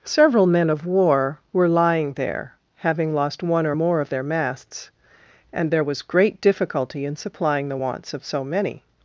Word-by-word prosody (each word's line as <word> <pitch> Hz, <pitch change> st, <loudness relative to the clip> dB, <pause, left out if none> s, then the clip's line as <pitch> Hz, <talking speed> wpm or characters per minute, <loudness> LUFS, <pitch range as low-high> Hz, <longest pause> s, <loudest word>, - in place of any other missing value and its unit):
Several 270 Hz, -11 st, +5 dB
men 170 Hz, -2 st, +3 dB
of 155 Hz, +1 st, -2 dB
war 155 Hz, -7 st, +2 dB
were 180 Hz, -2 st, +3 dB
lying 170 Hz, -3 st, +2 dB
there, -, -, -5 dB, 0.2 s
having 160 Hz, -1 st, -1 dB
lost 145 Hz, +3 st, -2 dB
one 165 Hz, -2 st, +1 dB
or 145 Hz, -, -1 dB
more 165 Hz, +2 st, +1 dB
of 145 Hz, -1 st, -4 dB
their 130 Hz, -1 st, -3 dB
masts, 145 Hz, -3 st, -5 dB, 0.6 s
and 165 Hz, -2 st, -2 dB
there 160 Hz, -2 st, +3 dB
was 145 Hz, -3 st, -4 dB
great 190 Hz, +3 st, +2 dB
difficulty 160 Hz, -, 0 dB
in 145 Hz, +1 st, -5 dB
supplying 150 Hz, -7 st, -2 dB
the 135 Hz, -1 st, -5 dB
wants 130 Hz, -2 st, -5 dB
of 145 Hz, -3 st, -10 dB
so 140 Hz, -3 st, -4 dB
many. 190 Hz, +8 st, -4 dB
160 Hz, 180 wpm, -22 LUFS, 145-175 Hz, 0.6 s, Several